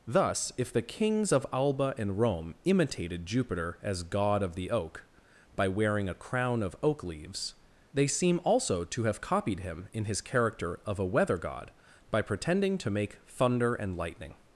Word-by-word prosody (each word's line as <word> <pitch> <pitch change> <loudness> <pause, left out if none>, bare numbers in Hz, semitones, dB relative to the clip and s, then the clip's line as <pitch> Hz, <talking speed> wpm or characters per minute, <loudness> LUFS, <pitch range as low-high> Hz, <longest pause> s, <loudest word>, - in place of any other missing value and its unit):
Thus, - - +3
if - - -2
the - - +3
kings 215 -1 +1
of 135 - +5
Alba 135 0 +2
and 100 -3 -3
Rome 85 -9 +1
imitated 95 - +1
Jupiter 90 -8 -2
as 100 -4 -2
god 100 +3 +1
of 90 -4 -2
the 90 -1 -6
oak 80 - -3 0.5
by 100 - +3
wearing 105 0 +1
a 85 - -6
crown 125 -3 -1
of 95 - -5
oak 150 -5 +2
leaves, 80 -4 -6 0.4
they 140 0 +4
seem 175 +5 +4
also 245 - +3
to 85 +7 -3
have 105 -2 0
copied 180 - 0
him 90 0 -9
in 110 -1 -3
his 100 -4 -1
character 110 -9 0
of 105 -3 -3
a 95 - 0
weather 90 - +3
god - - -8 0.4
by - - +2
pretending 195 +2 +1
to 130 - -3
make 105 0 -3
thunder 120 -2 +2
and 100 -5 -5
lightning. 85 -1 -8
105 Hz, 175 wpm, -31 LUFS, 90-135 Hz, 0.5 s, of